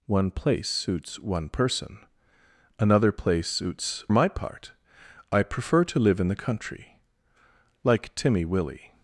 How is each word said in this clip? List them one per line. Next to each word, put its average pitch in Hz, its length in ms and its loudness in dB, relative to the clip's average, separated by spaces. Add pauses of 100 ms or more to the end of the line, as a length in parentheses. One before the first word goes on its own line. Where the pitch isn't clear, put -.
One 95 240 2
place 107 360 -2
suits - 520 -6
one 85 300 -4
person, - 540 -4 (760)
another 104 320 6
place 85 360 0
suits - 640 -8
my 120 180 6
part - 440 -10 (580)
I 101 140 2
prefer - 400 0
to 160 160 -2
live 101 180 4
in 90 100 2
the 98 80 -2
country, - 640 -10 (840)
like - 340 0
Timmy 104 280 2
Willie. 82 460 -4 (120)